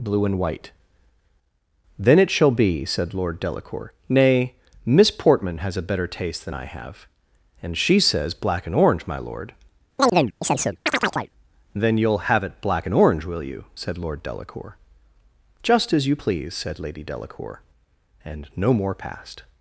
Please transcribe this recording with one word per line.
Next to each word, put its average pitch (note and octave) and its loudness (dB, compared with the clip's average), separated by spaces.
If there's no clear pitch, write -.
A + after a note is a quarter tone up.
"Blue G#2 0
and G2 0
white E2+ -4
then A#2+ 8
it F#3+ 6
shall D3+ 4
be," G2+ 2
said F2+ -4
Lord F2+ -4
Delacour. - -8
"Nay, C3 2
Miss E3 6
Portman F#2 2
has F#2 -4
a F#2 -6
better F2+ -4
taste - -8
than D2+ -10
I C2 -10
have; B1+ -16
and F2 -8
she F#3+ 4
says D#2 0
black F2+ -4
and E2 -6
orange, C#3+ 2
my D2+ -6
lord." A#1+ -10
"Then A2+ 2
you'll A2 2
have A2 4
it - -10
black F2 -2
and F2+ -4
orange, A#2 4
will E2+ -6
you?" B1 -12
said - -8
Lord D#2+ -8
Delacour. - -12
"Just A3+ 4
as C#3+ 2
you D3 2
please," E2 -4
said - -8
Lady D2+ -8
Delacour, A#1 -12
and D2+ -12
no G#2 2
more G2 0
passed. - -14